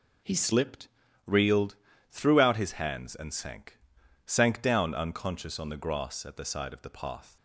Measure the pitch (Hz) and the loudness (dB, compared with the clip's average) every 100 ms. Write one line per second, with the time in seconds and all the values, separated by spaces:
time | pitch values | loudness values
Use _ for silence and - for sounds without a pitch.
0 | _ _ - 190 - 113 139 - - _ | _ _ -4 -2 2 2 2 -6 -20 _
1 | _ _ - 101 104 104 101 - _ _ | _ _ 2 4 6 4 2 -6 _ _
2 | _ - 147 151 127 110 95 - 78 65 | _ 0 4 6 6 4 -4 -4 -6 -6
3 | 62 - 78 - 73 53 - _ _ _ | -10 -12 -10 -10 -10 -14 -18 _ _ _
4 | _ _ - - 117 110 131 113 82 78 | _ _ -4 2 4 4 2 2 2 -2
5 | 82 85 95 87 78 - 76 73 80 73 | -4 -4 -6 -6 -10 -10 -8 -6 -4 -4
6 | 67 - 76 - 71 73 67 - - - | -6 -10 -12 -10 -8 -6 -8 -10 -16 -10
7 | 69 62 - _ | -10 -10 -16 _